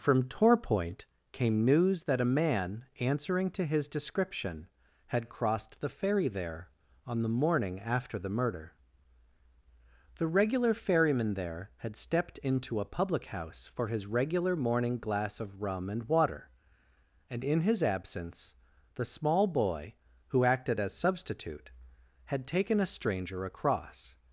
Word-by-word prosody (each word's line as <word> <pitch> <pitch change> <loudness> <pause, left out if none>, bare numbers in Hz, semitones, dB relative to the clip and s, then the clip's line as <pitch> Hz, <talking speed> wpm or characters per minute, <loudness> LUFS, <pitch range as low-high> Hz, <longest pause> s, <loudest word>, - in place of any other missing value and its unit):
From 130 -2 +5
Torpoint 130 - +3 0.3
came 110 -3 +2
news 170 +7 +5
that 130 -4 +2
a 125 +2 +3
man 115 - 0
answering 150 +9 0
to 185 -4 -2
his 150 -1 +1
description 145 - -3 0.4
had 120 -1 -2
crossed 110 -2 -2
the 145 - -3
ferry 200 +1 +1
there 85 -3 -6 0.4
on 115 -1 -2
the 115 - 0
morning 120 - +1
after 120 +2 -2
the 100 0 -5
murder. 90 -11 -2 1.4
The 165 - -1
regular 215 +7 +4
ferryman 160 - +3
there 90 0 -6
had 115 -2 -8
stepped 170 +8 -1
into 130 -4 -1
a 100 - -2
public 175 - -2
house 80 -1 -7
for 120 -2 -3
his 110 -3 -3
regular 170 - +1
morning 120 -3 +1
glass 105 -2 -2
of 100 -3 -9
rum 95 -2 -4
and 115 +3 -4
water; 160 +4 +2 0.8
and 120 +1 -6
in 150 +4 +3
his 220 +6 +2
absence 90 -3 -2 0.4
the - - -3
small 165 +7 +2
boy 85 - -1 0.3
who 125 -1 +4
acted 125 -2 +3
as 100 -2 -1
substitute 175 - -2 0.5
had 130 - -4
taken 195 - +2
a 195 - +3
stranger 95 - -2
across. 65 -7 -3
125 Hz, 140 wpm, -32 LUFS, 100-165 Hz, 1.4 s, From